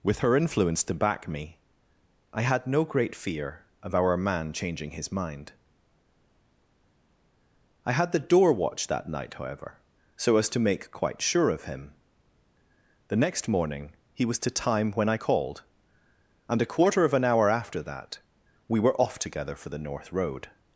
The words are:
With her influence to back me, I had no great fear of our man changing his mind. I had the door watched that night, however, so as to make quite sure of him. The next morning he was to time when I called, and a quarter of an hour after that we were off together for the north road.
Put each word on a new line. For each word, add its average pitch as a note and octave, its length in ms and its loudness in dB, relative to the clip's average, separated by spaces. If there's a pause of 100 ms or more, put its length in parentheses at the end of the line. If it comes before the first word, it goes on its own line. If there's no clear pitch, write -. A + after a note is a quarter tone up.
With G#2 160 2
her B2 160 4
influence G#2 500 2
to F#2 100 -4
back G#2 320 -2
me, D#2 320 -8 (720)
I A2 80 -2
had B2+ 240 0
no C#3+ 200 2
great C3 300 -2
fear D2 520 -8 (180)
of F#2+ 120 -6
our F2+ 220 4
man F2+ 360 -2
changing D#2 380 -6
his - 200 -10
mind. D#2+ 420 -8 (2250)
I B2 100 0
had E3+ 180 0
the D#3 140 0
door F3+ 280 6
watched F2 360 -2
that C#2 200 -2
night, C#2+ 240 -8
however, - 480 -10 (360)
so A#2 200 4
as G#2+ 120 4
to B2 100 -2
make G#2 320 0
quite - 280 -4
sure E3 300 2
of D#2+ 140 -2
him. C#2 320 -10 (1120)
The G#2 80 -4
next D3 320 0
morning D2+ 460 -2 (200)
he B2+ 120 -2
was A#2 140 -2
to - 120 -2
time G#2+ 400 0
when G#2 180 0
I A2 80 0
called, D#2 480 -2 (840)
and A#2 120 2
a A#2 100 -2
quarter F#3 340 4
of C#3 80 2
an C3 100 2
hour A2+ 260 4
after A2 340 -2
that C#2+ 360 -12 (480)
we A2+ 140 2
were B2 180 6
off B2 180 2
together C#2+ 380 -6
for - 140 -12
the D2 100 -6
north C#2+ 320 -8
road. E2 380 -4 (260)